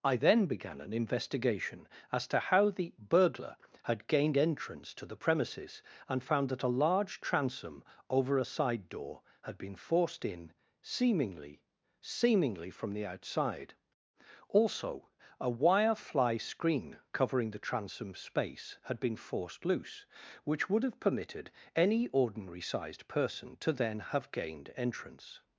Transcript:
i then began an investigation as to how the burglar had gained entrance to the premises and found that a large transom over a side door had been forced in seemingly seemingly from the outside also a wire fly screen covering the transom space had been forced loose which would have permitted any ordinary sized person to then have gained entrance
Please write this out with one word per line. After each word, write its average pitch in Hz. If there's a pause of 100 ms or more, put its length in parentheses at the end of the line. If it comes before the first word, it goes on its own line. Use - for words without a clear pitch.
i 135
then 175
began 95
an 95
investigation 113 (240)
as 127
to 135
how 208
the 175
burglar 165 (280)
had 117
gained 147
entrance 139
to -
the 98
premises - (260)
and 131
found 139
that 127
a 123
large 180
transom 120 (260)
over 131
a 123
side 117
door 73 (220)
had 101
been 95
forced -
in 87 (280)
seemingly 98 (360)
seemingly 131
from 101
the 104
outside 92 (760)
also 120 (280)
a 131
wire 185
fly 123
screen 135 (160)
covering 123
the 101
transom 101
space -
had 120
been 113
forced -
loose - (380)
which 151
would 220
have 262
permitted 110 (260)
any 220
ordinary 104
sized 80
person 127
to -
then 113
have -
gained 80
entrance - (160)